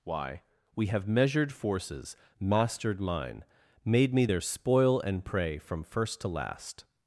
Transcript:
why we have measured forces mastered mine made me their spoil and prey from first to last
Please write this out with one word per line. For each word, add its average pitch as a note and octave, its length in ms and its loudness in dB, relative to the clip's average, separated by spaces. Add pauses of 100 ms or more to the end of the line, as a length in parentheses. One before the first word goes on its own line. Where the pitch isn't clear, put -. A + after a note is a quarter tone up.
why D2 380 -6 (340)
we A2 120 2
have G2 200 -2
measured C#3 440 2
forces F#2+ 640 -4 (240)
mastered G#2 600 0
mine C#2+ 440 -4 (400)
made B2+ 300 4
me B2+ 140 4
their F#2+ 160 2
spoil C3 600 2
and F#2+ 240 -2
prey E2 360 -2
from D#2+ 240 -6
first - 380 -4
to G#2+ 60 -4
last C#2+ 560 -8 (240)